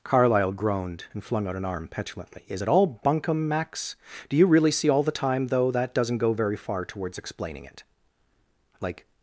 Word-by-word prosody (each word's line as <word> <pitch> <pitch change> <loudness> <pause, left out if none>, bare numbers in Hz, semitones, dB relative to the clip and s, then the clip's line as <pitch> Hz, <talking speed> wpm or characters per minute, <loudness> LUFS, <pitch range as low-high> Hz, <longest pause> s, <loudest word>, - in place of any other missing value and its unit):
Carlyle 115 -7 +4
groaned 95 -4 -3
and 105 - -9
flung 105 -4 -3
out 90 - -5
an 95 0 -5
arm 90 -3 -5
petulantly. - - -10
"Is 95 +1 -6
it 100 - -3
all 180 - +4
bunkum, 155 +4 0
Max? 155 +1 -3 0.3
Do 140 - -1
you 180 +4 +9
really 160 -2 +6
see 155 0 +2
all 145 +1 +5
the 155 - 0
time 135 -3 -1
though 130 0 +2
that 125 0 -2
doesn't 120 -1 0
go 115 0 +2
very 105 -2 -1
far 95 -5 -5
towards 90 -2 -8
explaining - - -9
it." - - -19 1.0
"Like - - -7
125 Hz, 195 wpm, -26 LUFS, 100-150 Hz, 1.0 s, you